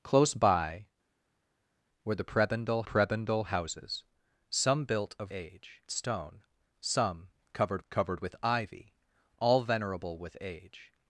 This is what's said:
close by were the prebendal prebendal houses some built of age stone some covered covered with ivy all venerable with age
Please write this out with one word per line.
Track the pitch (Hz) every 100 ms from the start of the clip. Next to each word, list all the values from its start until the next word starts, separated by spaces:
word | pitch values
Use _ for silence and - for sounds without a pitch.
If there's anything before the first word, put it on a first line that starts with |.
close | - 139 143
by | - 107 87 80 85 107 _ _ _ _ _ _ _ _ _ _ _
were | - 95
the |
prebendal | 95 113 104 107 113 117
prebendal | 110 110 101 110 110 110 104
houses | 95 82 - - - _ _ _ _ _
some | - 131 143 139
built | 107 104 -
of | 98
age | 95 82 95 - - _
stone | - 127 104 76 - _ _ _ _
some | - - 107 82 87 _ _
covered | - 101 98 _
covered | 113 95 90
with | 92 -
ivy | 113 120 107 - - _ _ _ _ _
all | 120 127
venerable | 120 113 101 95 87 82
with | 87 -
age | 95 82 90 - - _